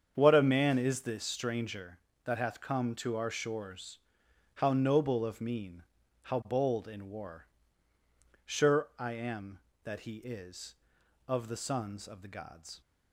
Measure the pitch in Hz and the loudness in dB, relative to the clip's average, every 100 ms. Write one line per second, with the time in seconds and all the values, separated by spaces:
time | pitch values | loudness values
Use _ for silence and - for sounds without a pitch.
0 | _ - 143 151 139 131 143 131 127 131 | _ 8 10 10 8 4 4 2 2 -2
1 | 117 107 - - 123 117 113 104 90 87 | -4 -6 -6 -4 -4 -2 -4 -8 -12 -18
2 | _ _ - 117 120 - - 131 123 117 | _ _ -4 -2 -2 -4 -4 0 0 -2
3 | 123 110 113 - 117 110 98 95 - - | -2 -2 -2 -4 -6 -6 -8 -12 -16 -18
4 | _ _ _ _ _ - 139 135 135 143 | _ _ _ _ _ 0 2 4 6 4
5 | 143 120 113 104 117 120 95 87 - _ | 4 0 0 -4 -4 -4 -6 -14 -20 _
6 | _ _ - 127 101 127 139 113 107 104 | _ _ -4 -4 0 0 2 0 -4 -12
7 | 98 104 95 82 - _ _ _ _ _ | -10 -10 -10 -12 -20 _ _ _ _ _
8 | _ _ _ _ - - 147 147 147 - | _ _ _ _ -8 4 6 4 0 -8
9 | 120 117 120 107 98 92 _ _ - 104 | -8 -4 -6 -6 -10 -16 _ _ -10 -8
10 | 117 110 120 110 90 90 - _ _ _ | -8 -10 -10 -10 -12 -14 -16 _ _ _
11 | _ _ - 127 113 117 - 131 104 101 | _ _ -4 -4 -2 -8 -2 -4 -4 -10
12 | - 101 98 92 80 85 - - _ _ | -12 -14 -12 -12 -12 -16 -18 -18 _ _
13 | _ | _